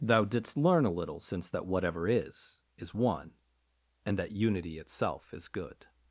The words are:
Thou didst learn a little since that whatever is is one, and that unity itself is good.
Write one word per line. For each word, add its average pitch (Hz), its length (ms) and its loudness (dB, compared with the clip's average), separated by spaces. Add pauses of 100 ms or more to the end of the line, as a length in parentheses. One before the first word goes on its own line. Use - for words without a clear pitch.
Thou 113 220 6
didst 110 320 -2
learn 165 280 6
a 98 60 2
little 82 280 -4
since - 300 -4
that 87 180 -4
whatever 87 400 0
is 101 540 -2 (140)
is - 180 -12
one, 101 400 0 (720)
and 101 140 0
that 87 140 -4
unity 92 480 0
itself - 520 -4
is - 160 -10
good. - 380 -10 (240)